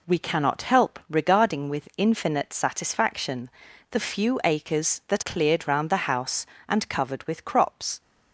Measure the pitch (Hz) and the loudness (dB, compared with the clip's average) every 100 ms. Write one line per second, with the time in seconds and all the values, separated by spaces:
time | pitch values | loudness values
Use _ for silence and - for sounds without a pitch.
0 | - 175 - - 143 - - 254 214 - | 0 -2 0 0 2 2 4 4 4 -2
1 | _ 156 151 196 226 143 143 147 - - | _ 0 4 4 4 0 -4 -6 -8 0
2 | 208 220 170 147 - - 135 - 170 - | 2 2 0 -2 -4 -2 -4 -2 -6 -2
3 | 226 - - 127 127 _ - - _ - | -2 -2 -6 -6 -10 _ -20 -20 _ -6
4 | - - 220 262 175 151 - 156 160 - | -4 -2 0 2 0 -2 -2 -2 -2 -6
5 | - 202 - 180 151 165 151 143 156 190 | -4 -4 -4 0 2 2 0 -2 0 -2
6 | - 127 127 - - - - 214 - - | 0 -2 -2 -8 -10 -20 -2 -2 -2 -4
7 | 131 135 - 160 - 247 - _ - - | -4 -4 -8 -8 -2 0 0 _ -12 -12
8 | _ _ _ | _ _ _